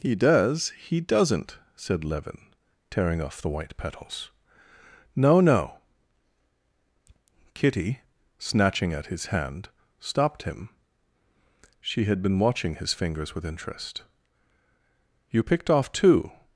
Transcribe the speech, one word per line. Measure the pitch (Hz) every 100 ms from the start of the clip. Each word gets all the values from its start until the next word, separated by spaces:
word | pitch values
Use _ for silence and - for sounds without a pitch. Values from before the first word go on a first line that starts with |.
"He | 143
does, | 107 127 156 101 156 -
he | - - 165
doesn't," | 165 214 175 90 - - _
said | - - 90
Levin, | 76 78 - - _ _ _ _ _
tearing | - 87 82
off | 71 -
the | 82
white | 76 - -
petals. | 80 - - - - _ _ _ _ - - - _
"No, | - 139 175
no!" | 175 113 69 - _ _ _ _ _ _ _ _ _ _ _ _ _ _ _ _ _
Kitty, | - 143 107 87 135 _ _ _ _
snatching | - 110 98 - 90
at | 76 -
his | 90 -
hand, | 92 67 73 - _ _ _
stopped | - - 147 -
him. | - - 104 _ _ _ _ _ _ _ _ _ _ _
She | - -
had | 104 98
been | 95 95
watching | 110 123 87
his | 76 -
fingers | - 87 78 76
with | 82
interest. | 82 82 - - - - - _ _ _ _ _ _ _ _ _ _ _ _
"You | 113
picked | - 170 -
off | 147 127
two." | - 190 127 - - _